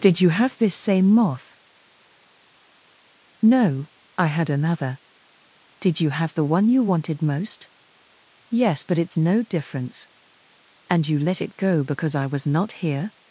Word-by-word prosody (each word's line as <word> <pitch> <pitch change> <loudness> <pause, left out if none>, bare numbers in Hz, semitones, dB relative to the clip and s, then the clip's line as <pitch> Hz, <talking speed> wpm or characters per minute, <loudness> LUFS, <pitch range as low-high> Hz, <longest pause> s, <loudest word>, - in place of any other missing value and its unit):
"Did 185 -3 +5
you 180 -1 +6
have 240 +10 +1
this 220 -5 +2
same 195 +1 +4
moth?" 200 - +1 1.8
"No, 220 - +4 0.3
I 180 - +3
had 160 +1 -1
another." 145 -2 -2 0.8
"Did 175 -3 0
you 155 - +2
have 160 +2 -3
the 160 - 0
one 165 +8 +2
you 255 +2 +4
wanted 165 -6 -1
most?" 155 +8 -3 0.8
"Yes 230 - +1
but 175 -2 -1
it's 170 +1 -2
no 175 +8 +3
difference." 145 - -5 0.8
"And 170 -4 +2
you 155 -1 0
let 175 +6 -1
it - - -6
go 180 -7 0
because 145 +2 -3
I 140 -2 -1
was 140 0 -2
not 170 +7 -2
here?" 160 +6 -3
165 Hz, 150 wpm, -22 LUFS, 150-195 Hz, 1.8 s, you